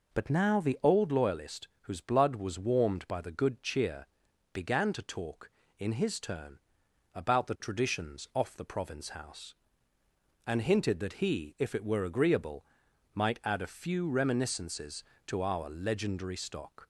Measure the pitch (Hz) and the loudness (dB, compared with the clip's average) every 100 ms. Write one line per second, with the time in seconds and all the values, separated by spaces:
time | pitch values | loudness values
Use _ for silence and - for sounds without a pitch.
0 | _ - - 156 208 208 156 131 143 196 | _ -4 0 2 4 4 2 4 6 6
1 | 196 135 113 80 76 - - _ - 90 | 4 4 4 2 -8 -14 -14 _ -8 -8
2 | - 123 143 117 95 87 104 127 113 92 | 2 4 4 2 -4 -2 2 4 4 2
3 | - 90 85 80 135 120 - 139 104 69 | -2 -6 -6 0 0 0 -4 0 -2 -4
4 | - _ _ _ _ - 85 127 208 185 | -14 _ _ _ _ -12 -2 0 0 -2
5 | - - 82 - - _ _ _ 101 113 | -8 -8 -8 -10 -20 _ _ _ -2 0
6 | 214 - - 85 73 67 _ _ _ _ | 0 -2 -6 -6 -8 -16 _ _ _ _
7 | _ 98 90 127 - 104 - 101 131 - | _ -6 2 2 2 -6 -4 -2 0 0
8 | 78 71 - 131 - - - 104 92 76 | -6 -10 -6 -2 -2 -4 -8 -6 -6 -8
9 | - 85 73 - - - _ _ _ _ | -10 -12 -14 -16 -18 -20 _ _ _ _
10 | _ _ _ _ - 117 113 202 - 90 | _ _ _ _ -2 0 4 4 4 0
11 | 98 - 196 113 76 - 127 107 104 107 | -2 -2 0 0 -4 -4 -2 -2 0 0
12 | 92 95 160 131 78 73 _ _ _ _ | 0 2 4 4 0 -12 _ _ _ _
13 | _ 101 107 117 110 101 92 - 170 180 | _ 0 2 2 -2 -2 -4 -8 -4 -2
14 | 175 127 135 120 127 - 85 - 73 - | 2 2 2 2 0 -4 -6 -8 -10 -12
15 | - _ - 98 95 90 76 80 101 107 | -16 _ -6 -2 0 -2 -4 -6 -2 -2
16 | 104 92 92 92 - 82 71 - | -2 -2 -4 -6 -8 -10 -12 -18